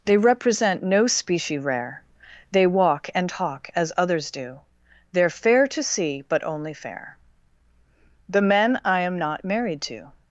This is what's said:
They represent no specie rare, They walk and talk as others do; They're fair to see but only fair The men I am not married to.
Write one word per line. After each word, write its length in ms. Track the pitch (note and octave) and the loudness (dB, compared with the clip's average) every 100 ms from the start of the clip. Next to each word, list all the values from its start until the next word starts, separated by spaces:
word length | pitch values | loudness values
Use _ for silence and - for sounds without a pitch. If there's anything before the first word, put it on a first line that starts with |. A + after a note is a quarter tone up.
They 120 | - G#3 | 4 4
represent 640 | A#3 B3 B3 A3 G#3+ F3+ | 4 4 0 2 0 0
no 240 | F#3 G3 | 2 2
specie 540 | A#3 - - F3 - D3 | 2 0 -2 -2 -2 -6
rare, 440 | C#3 B2 B2 C#3+ _ _ - - _ | -4 -4 -6 -14 _ _ -20 -20 _
They 140 | F#3+ | 2
walk 440 | F#3 F#3 F3+ D3 - | 4 4 2 2 -2
and 160 | F#3 F3+ | -4 -4
talk 400 | - F3 C#3 - | -4 -6 -6 -8
as 180 | - E3 - | -4 -2 0
others 340 | F3+ E3 D3 | 0 -2 -4
do; 300 | D3 B2 C3 _ _ _ _ _ | -12 -14 -16 _ _ _ _ _
They're 180 | F3+ F3 | 0 0
fair 380 | - A3+ B3 C#4 | 2 2 4 4
to 160 | D#4 | 0
see 400 | C4+ - D#3+ C#3 - | -4 -2 -4 -6 -2
but 160 | D#3 | -2
only 300 | - D#3 D#3 | -2 -8 -10
fair 440 | D3 B2 - - - _ _ _ _ _ _ _ _ _ _ - | -12 -14 -14 -18 -20 _ _ _ _ _ _ _ _ _ _ -2
The 140 | G3 | 0
men 400 | G3+ G3+ A3+ B3+ | 4 4 2 0
I 180 | - F#3 | 0 0
am 180 | F3+ F3+ | 0 -2
not 260 | D3+ D3+ | -4 -6
married 360 | F#3 G#3+ A#3+ D3 | -4 -4 -4 -6
to. 280 | - A2+ C3+ _ _ | -10 -12 -16 _ _